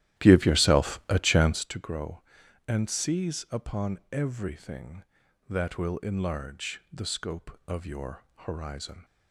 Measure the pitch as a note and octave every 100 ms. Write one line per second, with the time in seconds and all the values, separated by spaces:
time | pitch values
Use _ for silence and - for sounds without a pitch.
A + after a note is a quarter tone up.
0 | _ _ G#2+ F2+ - D#2 - C#2+ - -
1 | - F2+ - E2 D#2+ E2 - G2 - D#2+
2 | D2+ E2+ _ - - _ - A2 A2 -
3 | - F3 F3+ D#3 - A#2 - G#2+ G2+ F#2+
4 | _ C#3+ C#3 A#2+ F#2 D2+ - C#2 B1+ F2
5 | - _ _ _ - F#2+ F2 - F2 F2+
6 | G#2 F#2+ F2+ D2+ C#2 C#2 - - _ -
7 | F2 - - E2+ - - - F2+ F2 C#2+
8 | C2+ - _ _ - E2 D#2 C#2+ - D2
9 | - _ _